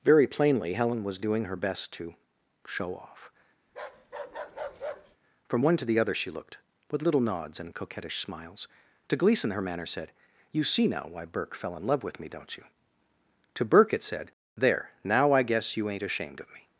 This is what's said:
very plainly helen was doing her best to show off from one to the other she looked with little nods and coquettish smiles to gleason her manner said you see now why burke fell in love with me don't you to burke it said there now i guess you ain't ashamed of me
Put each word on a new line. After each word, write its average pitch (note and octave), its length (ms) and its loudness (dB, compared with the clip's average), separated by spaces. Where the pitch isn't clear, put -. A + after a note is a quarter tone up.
very D3 220 10
plainly A#2 480 2
helen A#2 300 0
was G2 160 -4
doing G#2+ 260 0
her F#2 100 -4
best F#2+ 400 -4
to E2+ 220 -10
show F#2 300 -6
off - 340 -18
from B2 160 -2
one E3 160 4
to - 80 -4
the A2 120 2
other G#2 160 0
she - 160 -6
looked - 280 -12
with - 100 -4
little D#3 180 2
nods E2+ 400 -2
and E2+ 140 -12
coquettish - 460 -10
smiles E2+ 480 -10
to - 80 0
gleason G3+ 340 2
her G2 120 -2
manner F2 260 -4
said - 240 -8
you D3+ 120 0
see A#3 220 2
now D#2 220 -2
why E2+ 180 -10
burke E2+ 300 -6
fell F2 200 -6
in E2+ 120 -6
love C3 160 0
with F2 160 -8
me D#2+ 80 -10
don't D2 280 -12
you - 80 -20
to A#2 100 0
burke F#3+ 280 6
it - 100 -4
said - 260 -6
there A2 360 2
now B2+ 280 4
i C3 100 6
guess A2+ 340 0
you G#2 140 -2
ain't G2+ 140 -6
ashamed D2+ 360 -6
of - 140 -16
me - 140 -20